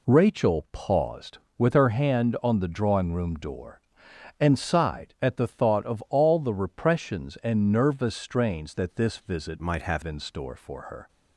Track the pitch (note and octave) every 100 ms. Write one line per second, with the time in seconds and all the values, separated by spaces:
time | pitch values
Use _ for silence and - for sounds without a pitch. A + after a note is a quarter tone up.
0 | - C3+ G3+ - G#2 D#2+ - - - F#2
1 | B1 A1+ - - _ - A#2+ D3 C3 A2
2 | C#3+ B2+ A#2+ A#2 A#2+ A2 F2+ E2+ G#2 G2
3 | F2 F2 E2+ D#2+ D2 B1+ A#1+ - _ _
4 | - - - _ D3 C3+ - F3 C#3 C2+
5 | - _ C3 - A#2+ - A#2 G#2 A2 A2
6 | - C3+ D#3 E3 C3+ G2 F#2+ - D#3+ E3
7 | - F#2+ C2+ - A#2 A2 G#2 A2 C#3+ C#3
8 | A#2+ - - B2 A#2 E2 D#2+ - F2+ -
9 | A2+ - - E2+ D#2+ D#2+ E2+ E2+ - D#2+
10 | D#2+ D2+ - - C2 B1+ - C2+ - -
11 | - _ _